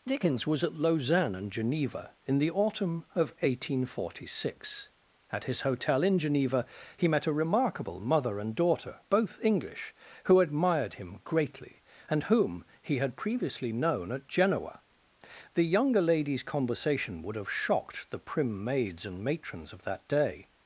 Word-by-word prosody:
Dickens 175 Hz, -, +1 dB
was 155 Hz, +1 st, +1 dB
at 170 Hz, -, +1 dB
Lausanne 160 Hz, -, +2 dB
and 100 Hz, +2 st, -7 dB
Geneva 120 Hz, +6 st, -3 dB
in 135 Hz, +1 st, +2 dB
the 150 Hz, +3 st, +3 dB
autumn 195 Hz, -3 st, 0 dB
of 165 Hz, -4 st, +1 dB
eighteen 130 Hz, 0 st, +1 dB
forty 125 Hz, -, -6 dB
six. 420 Hz, -1 st, -6 dB, 0.4 s
At -, -, -4 dB
his 130 Hz, -3 st, -3 dB
hotel 130 Hz, 0 st, +1 dB
in 190 Hz, 0 st, +4 dB
Geneva 140 Hz, -6 st, +1 dB, 0.3 s
he 175 Hz, -, +3 dB
met 155 Hz, -1 st, +2 dB
a 155 Hz, -, +3 dB
remarkable 165 Hz, -, 0 dB
mother 125 Hz, -2 st, +1 dB
and 110 Hz, +1 st, -5 dB
daughter, 170 Hz, +2 st, +1 dB
both 210 Hz, +1 st, +3 dB
English, 220 Hz, -2 st, 0 dB, 0.3 s
who 185 Hz, -1 st, +8 dB
admired 155 Hz, -, +2 dB
him 95 Hz, +1 st, -13 dB
greatly, 160 Hz, -3 st, -2 dB, 0.3 s
and 155 Hz, -1 st, +1 dB
whom 145 Hz, -, +2 dB, 0.2 s
he 145 Hz, -, -1 dB
had 135 Hz, -1 st, -1 dB
previously 215 Hz, -, -2 dB
known 120 Hz, -, 0 dB
at 135 Hz, +2 st, -6 dB
Genoa. 185 Hz, +5 st, +1 dB, 0.7 s
The 170 Hz, -, +4 dB
younger 205 Hz, +6 st, +4 dB
lady's 150 Hz, -6 st, +2 dB
conversation 130 Hz, -, -1 dB
would 105 Hz, +6 st, -7 dB
have 105 Hz, -2 st, -5 dB
shocked -, -, -1 dB
the -, -, -7 dB
prim 115 Hz, -11 st, -2 dB
maids 115 Hz, -9 st, -2 dB
and 95 Hz, -1 st, -8 dB
matrons 110 Hz, -, -4 dB
of -, -, -17 dB
that -, -, -6 dB
day. 145 Hz, -1 st, +1 dB
150 Hz, 155 wpm, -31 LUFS, 125-170 Hz, 0.7 s, who